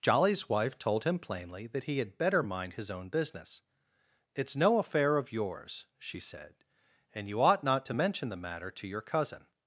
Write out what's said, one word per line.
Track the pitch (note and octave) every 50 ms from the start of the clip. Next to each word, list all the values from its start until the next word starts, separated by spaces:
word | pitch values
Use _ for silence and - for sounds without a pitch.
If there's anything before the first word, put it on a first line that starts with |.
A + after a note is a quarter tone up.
Jolly's | - A#2+ A2 C3 F3 G3+ G#3 - - -
wife | A2+ G#2+ A2 C3 - _
told | - A2+ G#2 A2 -
him | D#3+ F3+ E3+
plainly | - - G2+ F2+ F2+ F2 F2+ F#2+ A2
that | A#2 - C3+ B2+
he | D3+ C#3+ C3+
had | A#2 F#2+ -
better | _ D#3+ F#3 G3 F3
mind | C3+ G#2 F#2 F#2 F#2 F2+ -
his | - G#2+ F#2+
own | G2 F2+ F#2 F#2
business. | - D#3 D#3 - - E2 - - - - _ _ _ _ _ _ _ _ _ _ _ _ _ _ _
"It's | - C3+ - -
no | C#3 D#3 G3+ A#3 A3+
affair | F#3 - - D3+ C#3+ C#3+ D3+
of | D3 B2+ -
yours," | A2 A2+ G#2+ F#2+ E2+ - - - - - - _ _ _
she | - - - E2+
said. | - - - D2+ D2 D2+ _ _ _ _ _ _ _ _ _ _ _ _ _
"And | A2 G2+
you | G2+ G#2 A2
ought | C3 E3 G3+ G3 -
not | C#3 C3 C3+ -
to | -
mention | B2+ A#2+ E3 G3+ G3 - D#3 A#2+
the | G2+
matter | F2+ F2+ F2 E2+ E2 F2 F#2+
to | - - -
your | F#2+ G2 G#2+
cousin." | - - - D#3+ D3 - - F#2+ - _ _ _ _